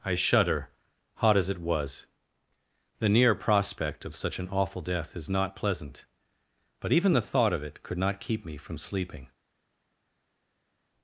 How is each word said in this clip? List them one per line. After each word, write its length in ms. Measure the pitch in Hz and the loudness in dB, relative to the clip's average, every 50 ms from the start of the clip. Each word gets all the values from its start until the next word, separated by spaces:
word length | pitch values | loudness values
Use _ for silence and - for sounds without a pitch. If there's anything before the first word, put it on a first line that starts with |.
| - | 0
I 120 | 98 92 | -2 -2
shudder, 540 | 87 - - - 113 95 87 80 73 69 - _ _ _ _ _ _ _ _ _ | 0 2 4 4 4 4 4 2 -2 -2 -8 _ _ _ _ _ _ _ _ _
hot 220 | - - 110 104 | 2 4 4 4
as 120 | 101 87 92 | 4 2 0
it 100 | 95 87 | -4 -4
was. 480 | 85 85 85 78 73 69 - - - _ _ _ _ _ _ _ _ _ _ _ _ _ _ _ _ _ _ _ | -2 0 0 0 0 -4 -8 -12 -16 _ _ _ _ _ _ _ _ _ _ _ _ _ _ _ _ _ _ _
The 100 | 117 101 | 2 4
near 260 | 104 117 127 120 104 | 4 6 6 4 4
prospect 680 | - - - 107 101 98 - - - 80 76 73 _ - | 2 2 2 2 2 2 0 -4 -4 -4 -4 -4 _ -12
of 100 | - - | -12 -10
such 240 | - - 87 - - | -6 -6 -6 -4 -4
an 100 | 90 90 | -6 -2
awful 320 | 95 95 98 90 - 92 | 0 0 0 0 -2 -8
death 340 | 80 90 90 87 85 - - | -4 -2 -2 -2 -4 -6 -8
is 140 | 90 78 87 | -10 -4 -2
not 260 | 95 95 95 95 - | 0 0 0 -2 -4
pleasant, 500 | - - 104 92 - 76 71 69 - - _ _ _ _ _ _ _ _ _ _ _ _ _ _ _ | -4 -2 -2 -2 -2 -6 -12 -12 -16 -20 _ _ _ _ _ _ _ _ _ _ _ _ _ _ _
but 120 | - 92 | -2 0
even 220 | 123 170 165 196 | 0 2 4 4
the 100 | 160 120 | 2 2
thought 300 | 107 - - 135 117 104 | 0 0 0 2 2 2
of 100 | 90 73 | 2 -2
it 220 | 73 73 - - | -4 -8 -10 -14
could 160 | - - 90 | -10 -6 -2
not 220 | 87 92 98 101 - | 0 0 0 -2 -4
keep 260 | - - 113 110 - | -4 -4 -4 -4 -4
me 120 | 82 76 | -10 -10
from 200 | 73 - - 82 | -10 -8 -8 -8
sleeping. 500 | 76 - - 104 98 92 - - 69 65 - _ _ _ _ _ _ _ _ _ _ _ _ _ _ _ _ _ _ _ _ _ _ _ _ _ _ _ _ _ _ _ _ _ _ | -8 -6 -4 -4 -4 -4 -4 -8 -14 -14 -16 _ _ _ _ _ _ _ _ _ _ _ _ _ _ _ _ _ _ _ _ _ _ _ _ _ _ _ _ _ _ _ _ _ _